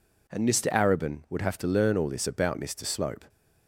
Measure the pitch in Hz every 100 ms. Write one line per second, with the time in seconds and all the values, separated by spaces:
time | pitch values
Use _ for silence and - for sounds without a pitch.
0 | _ _ _ - 117 - - - 104 92
1 | 78 76 - 87 98 - 90 98 107 98
2 | 76 67 - - 90 - 69 - - -
3 | 76 - - _ _ _